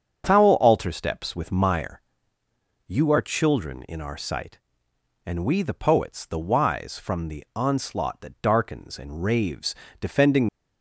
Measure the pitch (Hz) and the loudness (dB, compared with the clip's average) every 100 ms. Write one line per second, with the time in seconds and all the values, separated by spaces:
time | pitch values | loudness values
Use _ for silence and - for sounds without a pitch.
0 | _ _ - 202 208 170 117 110 90 - | _ _ 4 6 8 8 6 4 0 -4
1 | 80 - - 87 80 92 98 85 65 - | -6 -6 -8 -8 -2 2 2 0 -4 -14
2 | _ _ _ _ _ _ _ _ - 98 | _ _ _ _ _ _ _ _ -6 -2
3 | 156 147 - - 156 139 80 64 - 80 | 2 2 0 0 2 2 -2 -12 -12 -10
4 | 73 73 - 67 - - _ _ _ _ | -10 -10 -8 -8 -8 -18 _ _ _ _
5 | _ _ - 85 92 190 156 - - 156 | _ _ -8 -4 -2 -2 -2 -2 2 2
6 | - - - 82 85 127 143 67 - - | 0 -12 -10 -8 -2 0 0 -2 -8 -14
7 | - 87 82 76 - 107 131 139 - 101 | -6 -6 -6 -10 -12 -4 -2 -2 -4 -6
8 | 69 - 71 - 107 113 110 60 50 - | -6 -6 -16 -4 2 2 0 -10 -14 -14
9 | 69 76 95 117 98 65 - - - - | -12 -6 -2 0 -2 -4 -10 -10 -20 -10
10 | 110 - 143 139 113 _ _ _ | -4 4 4 4 2 _ _ _